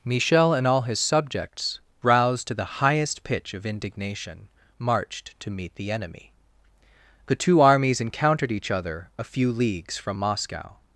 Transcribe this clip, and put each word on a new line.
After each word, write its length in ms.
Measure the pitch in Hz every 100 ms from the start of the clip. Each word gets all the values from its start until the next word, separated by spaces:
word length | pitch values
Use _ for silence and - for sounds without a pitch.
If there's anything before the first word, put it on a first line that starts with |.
Michel 500 | 120 123 - 160 165
and 120 | 143
all 160 | 127 131
his 180 | 120 107
subjects, 800 | - 156 147 98 82 - - - _ _
roused 460 | 120 123 123 127 -
to 80 |
the 260 | 110 98 -
highest 420 | 139 151 151 -
pitch 300 | - 107 -
of 140 | 95 104
indignation, 800 | 107 104 101 101 101 - 87 101 _ _ _
marched 580 | 120 113 - - - _
to 100 | -
meet 240 | 95 90
the 160 | - 101
enemy. 400 | 110 90 - - _ _ _ _ _ _ _ _ _ -
The 80 |
two 240 | 131 - 170
armies 400 | 135 135 131 120
encountered 520 | 117 - 151 156 127
each 200 | 104 -
other 400 | 98 87 80 87 -
a 80 |
few 260 | 113 131 127
leagues 460 | 117 120 90 - -
from 200 | -
Moscow. 640 | 98 101 101 - 82 - - _